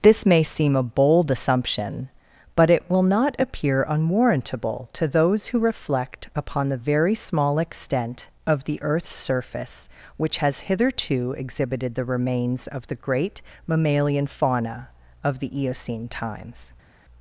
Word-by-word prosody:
This 215 +1 +8
may 175 -5 +7
seem 150 -2 +2
a 130 - +4
bold 140 +7 +4
assumption, 125 -2 0 0.5
but 165 0 +7
it 170 - +5
will 185 +1 +4
not 225 +9 +3
appear 140 - 0
unwarrantable 150 - +1
to 160 - 0
those 170 +8 +3
who 240 - 0
reflect 140 - -2
upon 140 -1 -2
the 135 - -1
very 150 - +2
small 150 -9 +1
extent 125 -7 -3 0.2
of 150 -4 +2
the 150 0 -5
earth's 160 +3 -2
surface 130 -2 -4 0.3
which 155 0 +1
has 145 -3 0
hitherto 190 - 0
exhibited 130 -2 -4
the 130 -1 -2
remains 125 0 -1
of 135 -4 -10
the 145 - -5
great 135 - -2 0.2
Mammalian 145 -3 +2
fauna 120 - -2 0.3
of 130 -2 -1
the 135 - -6
Eocene 125 -4 -4
times. 110 - -8
140 Hz, 140 wpm, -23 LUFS, 125-165 Hz, 0.5 s, This